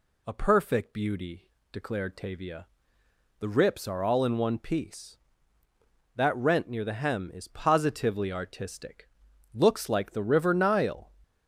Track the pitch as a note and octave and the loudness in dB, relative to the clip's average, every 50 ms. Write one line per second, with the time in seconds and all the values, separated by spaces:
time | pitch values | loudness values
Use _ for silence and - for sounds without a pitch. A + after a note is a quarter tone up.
0 | _ _ _ _ _ - A2+ - - - G#3+ G#3 - - C3 A2+ G2 _ _ G#2+ | _ _ _ _ _ -12 -8 -2 2 4 4 4 4 2 -2 -2 -2 _ _ -4
1 | G#2 G#2 G#2 F2+ F#2 F2 E2+ F2+ _ _ _ _ _ _ - G2+ - - A2+ G#2 | -2 -2 -2 -4 -6 -10 -10 -14 _ _ _ _ _ _ -12 -12 -8 -4 -4 -4
2 | F#2+ F#2+ F#2 - - G2 F#2+ E2+ F#2 F2 E2 D#2+ F#2 _ _ _ _ _ _ _ | -4 -6 -8 -8 -8 -8 -8 -8 -8 -10 -10 -12 -14 _ _ _ _ _ _ _
3 | _ _ _ _ _ _ _ _ G#2+ G#2+ G#2 B2+ F3+ G3+ - - - G#2 F#2+ F#2 | _ _ _ _ _ _ _ _ -6 0 4 4 4 4 2 -2 -8 -6 -4 -2
4 | F#2+ G#2+ A#2+ B2+ C3 B2 A#2 A2+ A#2 A2+ A#2 A#2 - - E3 D#3+ - - - - | 2 2 2 4 4 2 2 2 2 0 0 -2 -2 -4 -4 -4 -4 -6 -14 -18
5 | - - - _ _ _ _ _ _ _ _ _ _ _ _ _ _ _ _ _ | -18 -18 -20 _ _ _ _ _ _ _ _ _ _ _ _ _ _ _ _ _
6 | _ _ _ B2 C3 D3 - B2 A#2+ D3+ F3 D#3 - - A#2+ A2+ G#2+ G#2+ G#2+ A2 | _ _ _ 0 0 0 0 2 2 2 2 2 0 -2 -6 -4 -4 -4 -4 -2
7 | C#3+ D3 B2+ G2 F#2 E2 E2+ F#2 - - _ - - D#3+ D#3 D#3+ D3+ D3+ - - | -2 -2 -2 -2 -4 -6 -10 -14 -16 -16 _ -2 2 4 4 4 4 0 0 2
8 | - A#2 G2 G#2 G2+ F#2+ F#2 F#2 F#2 - - - G2 F2+ - - - - - - | 0 0 0 0 -2 -2 -2 -6 -6 -8 -8 -10 -10 -10 -10 -14 -14 -16 -16 -20
9 | - _ _ _ - - _ _ _ _ - A2+ D3+ A3 G#3+ - - - A2+ G2+ | -20 _ _ _ -20 -20 _ _ _ _ -2 4 4 4 4 2 -4 0 0 0
10 | - - - A2 G2+ G#2+ C#3 D#3+ D#3 F3+ F3 F3+ F#3+ G3 G#3+ G3+ C#3+ G2 - - | 0 -2 -4 -4 0 2 2 2 4 2 2 2 2 2 2 2 0 0 -4 -8
11 | - - - _ - _ _ _ _ | -14 -20 -20 _ -20 _ _ _ _